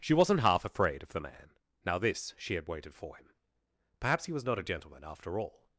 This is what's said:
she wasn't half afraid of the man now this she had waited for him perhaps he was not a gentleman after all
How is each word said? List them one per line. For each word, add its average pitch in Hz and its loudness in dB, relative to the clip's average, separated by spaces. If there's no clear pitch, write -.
she 151 4
wasn't 180 6
half 98 4
afraid 76 0
of - -18
the 92 -2
man - -16
now 90 0
this - -2
she - -6
had 80 -6
waited 76 -10
for - -14
him - -20
perhaps 143 -2
he 175 -8
was 135 -4
not 120 0
a 90 -8
gentleman 73 -8
after 78 -8
all - -10